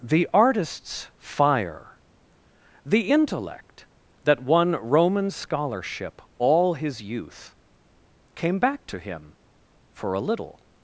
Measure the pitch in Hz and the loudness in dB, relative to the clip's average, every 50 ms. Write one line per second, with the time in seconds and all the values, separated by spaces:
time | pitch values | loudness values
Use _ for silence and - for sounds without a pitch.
0 | - 113 151 165 175 - - 196 226 262 254 220 165 - - - - - - - | -2 2 2 2 2 4 4 6 6 6 4 0 -2 -4 -8 -16 -14 -14 -14 -14
1 | - - _ _ - - - - 143 143 143 120 101 85 78 - - - - _ | -14 -16 _ _ -20 -12 2 4 4 4 4 2 0 -2 -8 -14 -18 -20 -20 _
2 | _ _ _ _ _ _ _ _ _ _ _ _ _ _ _ - _ 139 180 233 | _ _ _ _ _ _ _ _ _ _ _ _ _ _ _ -18 _ 0 0 2
3 | 196 185 277 311 311 - 196 131 101 82 71 - - - _ - - _ _ _ | 2 4 2 2 2 2 -2 -6 -6 -8 -10 -14 -18 -20 _ -20 -20 _ _ _
4 | _ _ _ _ _ 147 147 - 127 127 156 170 170 180 170 123 107 117 135 156 | _ _ _ _ _ 2 2 2 2 2 4 4 4 2 0 -2 0 2 4 4
5 | 170 180 196 202 196 196 - - - - 156 143 151 139 113 95 87 - - - | 4 4 2 0 -2 -4 -6 -10 -8 -6 -4 -4 -4 -4 -6 -6 -8 -10 -10 -10
6 | 95 85 _ - - _ _ - 120 131 151 170 180 185 170 131 156 151 127 107 | -10 -10 _ -16 -20 _ _ 0 2 4 4 4 2 0 -2 -2 -4 -6 -6 -8
7 | 104 101 113 117 80 - - - - - _ _ _ _ _ _ _ _ _ _ | -10 -8 -8 -8 -8 -10 -16 -20 -20 -20 _ _ _ _ _ _ _ _ _ _
8 | _ _ _ _ _ _ _ - - 170 185 196 240 262 285 269 _ - - 92 | _ _ _ _ _ _ _ -4 -2 -2 0 0 0 0 -2 -4 _ -12 -12 -10
9 | 85 104 87 78 76 76 - _ _ _ _ _ _ _ _ _ _ _ _ - | -8 -10 -10 -10 -12 -18 -20 _ _ _ _ _ _ _ _ _ _ _ _ -6
10 | - 98 92 98 113 175 233 - 85 - - _ _ _ _ _ | -4 -2 -2 -2 -2 -2 -4 -4 -6 -14 -14 _ _ _ _ _